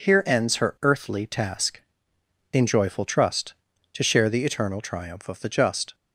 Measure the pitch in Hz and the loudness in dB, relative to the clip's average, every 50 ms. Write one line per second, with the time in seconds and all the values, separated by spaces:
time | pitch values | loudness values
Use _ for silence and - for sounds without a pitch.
0 | - 196 196 196 196 180 135 117 113 117 - - 120 104 - _ - 143 139 - | 6 6 6 6 6 4 2 2 2 0 0 0 0 -2 -2 _ 2 2 2 2
1 | - - 104 98 107 - - - 110 95 92 - - - - - _ _ _ _ | -2 -6 -6 -6 -6 -4 -4 -4 -4 -4 -4 -6 -6 -6 -6 -10 _ _ _ _
2 | _ _ _ _ _ _ _ _ _ _ - 135 123 107 - 113 98 95 - - | _ _ _ _ _ _ _ _ _ _ 0 2 2 4 2 2 2 0 -2 -6
3 | - - - 156 123 90 - - - - - _ _ _ _ _ _ _ _ - | -6 -2 2 2 2 2 0 -6 -10 -10 -18 _ _ _ _ _ _ _ _ -4
4 | 139 - - 123 110 110 107 123 135 147 - - 110 98 95 104 - - - 87 | -2 2 2 4 2 2 0 -2 -2 -4 -4 -4 -4 -4 -4 -8 -8 -8 -10 -8
5 | 87 85 87 95 - - 92 - - 110 - - 131 98 - - - - _ _ | -8 -10 -14 -12 -12 -12 -12 -8 -10 -4 0 2 2 2 0 -4 -8 -10 _ _
6 | _ _ | _ _